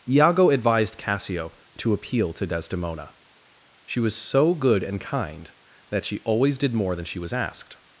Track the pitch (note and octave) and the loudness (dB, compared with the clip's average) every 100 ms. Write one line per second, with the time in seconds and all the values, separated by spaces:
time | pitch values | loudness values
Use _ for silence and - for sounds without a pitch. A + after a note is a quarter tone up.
0 | - C#3 D#3 F3 F3+ C3+ A2+ A2+ G#2+ - | 4 4 6 6 4 6 4 4 2 -2
1 | - G2+ - F2 E2 - _ - A#2 G2+ | -4 -4 -2 -6 -6 -12 _ -4 0 0
2 | - B2 F2+ E2 F#2 E2+ - F2+ F2 D#2+ | 0 0 0 -2 -4 -4 -4 -4 -4 -6
3 | D2 - _ _ _ _ _ _ - B2 | -12 -20 _ _ _ _ _ _ -6 -2
4 | A2+ - - C3+ D#3 E3+ C3+ G2+ F2 G2 | 0 -2 0 2 2 2 2 2 0 -6
5 | - C#3 E2 D#2 E2 _ _ _ _ G#2 | -4 -4 -4 -8 -16 _ _ _ _ -6
6 | - G2+ - A2+ C#3 C3+ C#3 A#2 F#2+ F2 | -4 -6 -2 2 2 2 0 0 0 -2
7 | E2+ F2+ F2 B2 G#2 - - - _ _ | -4 -8 -6 -4 -4 -8 -16 -20 _ _